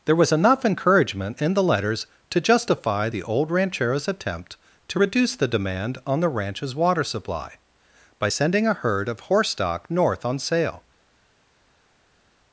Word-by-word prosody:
There 155 - +4
was 165 -1 +4
enough 260 +12 +4
encouragement 175 - +2
in 155 +5 +1
the 200 0 +3
letters 110 - 0 0.2
to 175 - +2
justify 160 - +2
the 105 -5 -5
old 145 - -1
ranchero's 150 -8 0
attempt 90 - -6 0.3
to - - -4
reduce 240 +6 +2
the 140 - 0
demand 105 +2 -3
on 135 +2 0
the 175 - +2
ranch's 115 +1 -5
water 170 -1 +2
supply, - - -7 0.6
by 105 - 0
sending 180 - +1
a 215 - +3
herd 100 - -2
of 110 -4 -6
horse 215 +3 +2
stock 85 - -4
north 170 -7 +1
on 125 +3 -2
sale. 165 +3 -2
150 Hz, 155 wpm, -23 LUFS, -, 0.6 s, There